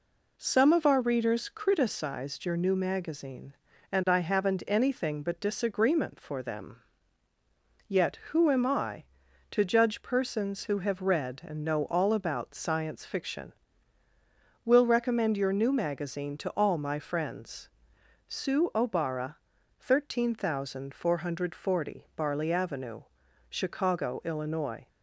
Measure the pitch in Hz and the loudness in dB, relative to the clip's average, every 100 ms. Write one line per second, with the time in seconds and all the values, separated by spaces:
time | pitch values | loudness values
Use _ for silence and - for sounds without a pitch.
0 | _ _ _ _ - 254 277 339 294 269 | _ _ _ _ 0 6 6 6 6 4
1 | 240 240 226 233 - - - 381 240 - | 4 2 2 0 -2 -2 0 2 2 0
2 | 147 135 143 - 175 170 185 190 185 190 | -6 -4 -8 -6 -2 0 2 0 0 -2
3 | 175 147 135 127 131 - _ _ _ 190 | -4 -10 -10 -12 -14 -18 _ _ _ -2
4 | 185 180 170 196 196 190 - 208 269 - | 2 2 2 2 2 0 0 2 2 0
5 | 156 151 151 170 202 - 233 202 226 339 | -2 -2 -4 -2 -4 -2 -4 2 2 2
6 | 160 - - 135 123 104 82 117 _ _ | -2 -8 -8 -6 -4 -6 -8 -16 _ _
7 | _ _ _ _ _ _ _ _ _ 190 | _ _ _ _ _ _ _ _ _ 2
8 | 165 - - 320 330 262 247 262 113 104 | 2 -2 -2 2 4 4 2 0 -4 -8
9 | - _ _ _ _ - 190 226 226 - | -16 _ _ _ _ -2 2 4 4 0
10 | - 254 254 233 202 196 - 202 190 185 | -2 -2 -2 -4 -4 -6 -4 -2 -2 -2
11 | 190 170 127 135 - 156 151 156 - 175 | 0 0 0 -8 -8 -6 0 0 0 2
12 | 196 214 175 131 - - - 160 156 123 | 2 2 0 -4 -6 -8 -4 -2 -4 -8
13 | - 180 - - 67 - _ _ _ _ | -6 -6 -6 -10 -12 -16 _ _ _ _
14 | _ _ _ _ _ _ - 240 240 233 | _ _ _ _ _ _ 6 6 8 4
15 | 240 240 220 202 190 196 233 277 160 143 | 2 2 2 2 2 2 2 2 0 -2
16 | 143 - 143 143 - - 208 165 147 147 | -6 -4 -6 -6 -6 0 2 2 -2 -4
17 | - 170 143 117 117 - - _ _ _ | -4 -4 -4 -8 -14 -16 -18 _ _ _
18 | _ _ _ - - 277 339 214 240 175 | _ _ _ -6 -2 0 0 0 0 0
19 | 139 127 131 - _ _ _ _ - 269 | 0 -2 -6 -8 _ _ _ _ 2 2
20 | - - 240 220 180 139 139 135 139 - | 2 -2 -2 0 -2 -2 -4 -8 -10 -2
21 | 170 170 175 170 180 - - 185 143 - | 0 0 -2 -2 -4 -4 -2 0 -2 -10
22 | - - 151 147 160 170 180 135 123 110 | -14 -4 -2 0 0 0 -2 -4 -8 -10
23 | - _ _ _ _ - 185 - 185 175 | -16 _ _ _ _ -6 -6 0 0 0
24 | 127 127 170 156 151 160 139 113 - _ | -2 -2 -4 -4 -2 -2 -4 -6 -12 _